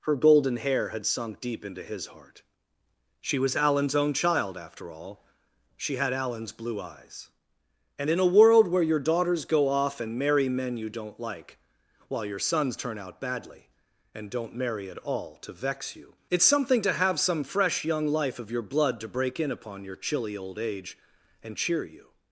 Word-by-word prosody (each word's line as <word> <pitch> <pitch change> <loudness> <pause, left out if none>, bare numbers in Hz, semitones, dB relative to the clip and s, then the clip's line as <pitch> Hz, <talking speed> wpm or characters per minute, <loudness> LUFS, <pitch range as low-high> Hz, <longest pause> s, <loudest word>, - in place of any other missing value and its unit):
Her 150 - +1
golden 145 -3 +6
hair 135 +3 0
had 110 -2 -7
sunk 115 -2 -2
deep 120 -4 -6
into 100 - -9
his - - -7
heart. - - -21 0.8
She 135 - -1
was 135 -1 +1
Alan's 145 -1 +2
own 145 0 +2
child, 145 - +1
after - - -12
all; - - -14 0.5
she - - -3
had 130 - 0
Alan's 120 -5 -4
blue 115 -1 -6
eyes; - - -13 0.7
and 140 +1 -3
in 165 +3 +2
a 180 -1 +4
world 225 0 +9
where 180 0 +2
your 160 -1 +2
daughters 170 +1 +1
go 150 -3 +3
off 140 0 0
and 115 +1 -5
marry 140 -2 +3
men 125 -1 -3
you 110 -1 -5
don't 110 -1 -10
like, 105 -9 -9 0.5
while 110 - -3
your 100 -1 -5
sons 150 -1 0
turn 115 -5 -6
out 95 -3 -13
badly, - - -7 0.4
and 105 -2 -10
don't 115 -1 -6
marry 115 -6 -4
at - - -11
all - - -5
to - - -12
vex 135 +1 -5
you, - - -20 0.2
it's 180 -1 +6
something 270 -5 +5
to 200 -2 +2
have 185 +1 +2
some 175 -5 +2
fresh 185 +4 +1
young 155 -1 0
life 145 -4 -1
of 115 -2 -10
your 120 0 -1
blood 135 -1 0
to 110 - -8
break 130 +4 -3
in 155 -3 0
upon 100 -2 -9
your 95 -1 -10
chilly 110 -8 -3
old 95 +2 -9
age 100 -5 -6 0.4
and - - -11
cheer - - 0
you. - - -18
135 Hz, 195 wpm, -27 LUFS, 115-155 Hz, 0.8 s, world